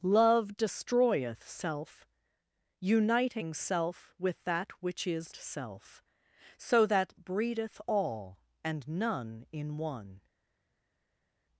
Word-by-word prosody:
Love 220 +1 +6
destroyeth 220 - +2
self, 155 -3 -6 0.7
uniting 225 -1 +3
self 170 +3 -2
with 180 -1 -2
that 175 +2 -1
which 180 -1 -3
is 165 -2 -3
self, - - -10 0.6
so 235 -4 +6
that 195 -3 +2
Breedeth 220 +3 -3
All 110 - -1 0.3
and 155 -4 -3
None 150 - -3
in 150 -1 -5
One. 115 -12 -7
180 Hz, 95 wpm, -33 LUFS, 150-220 Hz, 0.7 s, Love